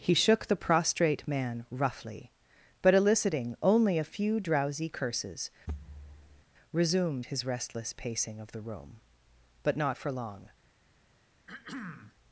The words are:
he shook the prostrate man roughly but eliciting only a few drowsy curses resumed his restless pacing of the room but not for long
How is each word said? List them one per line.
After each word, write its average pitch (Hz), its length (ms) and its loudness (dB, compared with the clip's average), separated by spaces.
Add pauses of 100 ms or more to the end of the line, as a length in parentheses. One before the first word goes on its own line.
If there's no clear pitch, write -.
he 175 120 4
shook - 320 4
the 202 80 2
prostrate 165 720 2
man 123 420 -4
roughly 127 640 -4 (500)
but 185 140 8
eliciting 190 680 2
only 202 380 6
a 156 60 0
few 214 340 0
drowsy 151 480 0
curses - 640 -6 (1200)
resumed 165 560 0
his 135 220 -6
restless 120 480 -6
pacing 113 440 -6
of 107 140 -12
the 113 80 -8
room 104 400 -10 (640)
but 147 140 2
not 143 180 0
for 147 160 -4
long 104 380 -8 (1800)